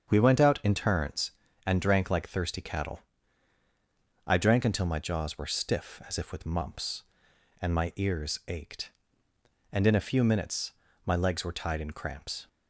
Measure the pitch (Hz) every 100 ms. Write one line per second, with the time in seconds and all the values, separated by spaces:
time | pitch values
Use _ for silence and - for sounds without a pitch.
0 | _ 104 120 131 147 - 101 101 - 90
1 | 71 - - _ _ _ - 92 98 98
2 | 92 90 - 95 85 - - 78 71 -
3 | _ _ _ _ _ _ _ _ _ _
4 | _ _ - 90 107 120 120 98 90 78
5 | - 82 78 - 73 - - 76 - -
6 | - - - 78 82 85 71 - - -
7 | _ _ _ _ _ _ 87 82 85 -
8 | 98 85 76 - - 85 76 - - _
9 | _ _ _ _ _ _ _ 101 104 104
10 | - 127 117 107 - - - _ _ _
11 | - 87 92 87 87 - 82 78 76 -
12 | 78 71 - - - _